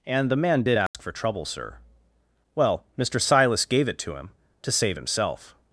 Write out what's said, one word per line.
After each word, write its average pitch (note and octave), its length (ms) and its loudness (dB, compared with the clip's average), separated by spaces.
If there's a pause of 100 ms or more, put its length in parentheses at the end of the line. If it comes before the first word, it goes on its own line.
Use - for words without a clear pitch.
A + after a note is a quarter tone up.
And C3 260 0
the C3 40 4
man D#3 280 2
did A#2 180 4
ask G2 260 0
for F2 100 -8
trouble, G2+ 340 -4
sir. A#1 320 -12 (760)
Well! A#2 300 2 (140)
Mister B2+ 200 -2
Silas B2+ 460 4
gave C3 240 2
it - 120 -6
to D2+ 160 -8
him C#2+ 140 -14 (300)
to - 100 -6
save G2+ 280 0
himself." D2 580 -4 (180)